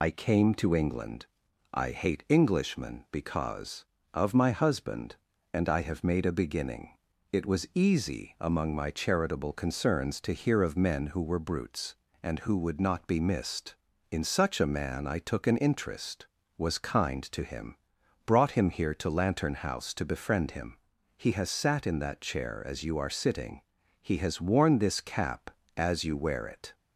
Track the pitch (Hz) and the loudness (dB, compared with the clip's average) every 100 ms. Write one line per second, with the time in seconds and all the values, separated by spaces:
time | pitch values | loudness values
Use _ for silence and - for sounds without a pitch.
0 | 82 - - 107 107 107 98 82 76 62 | 0 0 4 6 6 4 4 4 2 -2
1 | 55 57 - _ _ _ _ 64 64 - | -8 -12 -16 _ _ _ _ -4 -4 -2
2 | 90 76 - 151 143 82 65 - 60 58 | -2 -2 4 6 6 4 0 -6 -8 -10
3 | - 76 - 85 62 50 52 - _ _ | -8 -8 -4 -4 -4 -6 -10 -14 _ _
4 | _ - 101 127 127 110 156 139 - 55 | _ 0 4 4 4 4 0 0 -6 -8
5 | 58 - _ _ _ 85 85 80 80 80 | -10 -14 _ _ _ -2 2 0 0 -2
6 | 87 90 90 85 82 80 67 57 - _ | 2 2 2 0 0 -2 -4 -8 -14 _
7 | _ _ _ 98 98 92 - 180 196 175 | _ _ _ -2 2 0 0 2 4 4
8 | 85 58 50 _ 82 82 78 76 73 - | 0 -8 -12 _ 0 2 0 -2 -4 -4
9 | - 87 80 69 73 - 87 - 127 80 | 0 2 0 -4 -6 -2 -4 0 0 2
10 | 67 - - 82 - 110 87 78 92 71 | 0 -4 -6 -2 2 2 2 2 2 2
11 | 73 90 78 87 80 76 58 - - - | -2 -4 -2 -2 -2 -4 -4 -10 -12 -14
12 | _ _ 85 78 - 98 82 78 95 87 | _ _ -6 -4 -2 0 0 0 0 0
13 | - 85 87 80 - - - - _ _ | 0 0 2 0 -4 -10 -12 -20 _ _
14 | _ 80 78 - 196 - 73 73 69 65 | _ -4 -2 2 2 2 0 0 -2 -4
15 | 71 85 - 110 - 120 147 143 - 50 | -4 -6 -4 -2 0 2 2 0 -6 -10
16 | - - - _ _ - 82 - - 120 | -12 -12 -18 _ _ -4 -2 -2 0 2
17 | 76 67 - - - 60 55 - _ _ | 2 -4 -8 -8 -6 -8 -12 -16 _ _
18 | _ _ - 113 143 - 92 - 78 76 | _ _ 4 6 6 4 2 2 -2 -2
19 | 92 80 95 87 78 71 80 64 - - | -2 2 0 0 -4 -4 -6 -6 -8 -8
20 | 80 90 - 104 71 - 58 - _ _ | -6 -4 0 0 0 -4 -12 -16 _ _
21 | _ _ 123 98 92 - 147 147 104 80 | _ _ 0 0 -2 0 0 0 -2 -2
22 | 71 - - 71 60 53 58 69 78 78 | -4 -6 -6 -4 -4 -8 -8 -6 -4 -2
23 | 71 - 139 73 57 - _ _ _ _ | -2 -2 -2 -2 -8 -12 _ _ _ _
24 | - 90 92 - 87 123 160 131 98 - | -2 0 0 -2 2 6 6 6 2 0
25 | - - 76 62 - _ _ - 87 82 | -4 -2 -2 -4 -12 _ _ -2 0 0
26 | 82 71 78 64 55 - - _ _ | -2 -2 -2 -2 -6 -12 -20 _ _